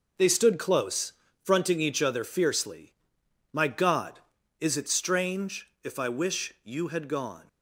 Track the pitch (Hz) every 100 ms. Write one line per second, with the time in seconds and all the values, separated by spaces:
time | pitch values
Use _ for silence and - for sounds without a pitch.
0 | _ - 185 - 233 175 - 165 98 -
1 | - _ _ _ - 190 180 170 156 139
2 | 147 120 110 - 160 - 104 80 78 _
3 | _ _ _ _ _ 143 151 117 185 151
4 | 90 - _ _ _ _ 160 143 139 -
5 | - 180 185 190 196 - - _ 123 -
6 | 127 120 185 180 - _ 107 139 170 165
7 | 143 143 123 82 - _